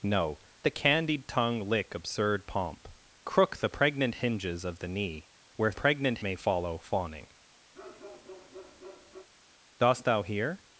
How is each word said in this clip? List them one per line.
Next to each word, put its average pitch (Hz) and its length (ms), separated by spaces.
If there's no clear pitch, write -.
No, 92 360
the 151 60
candied 151 580
tongue 117 400
lick 107 260
absurd 104 520
pomp, 85 420
Crook - 320
the 110 100
pregnant 139 480
hinges 95 480
of 87 140
the 90 100
knee 90 400
Where 110 160
pregnant 139 500
may 98 140
follow 87 420
fawning. 82 500
Dost 123 260
thou 110 180
hear? 107 400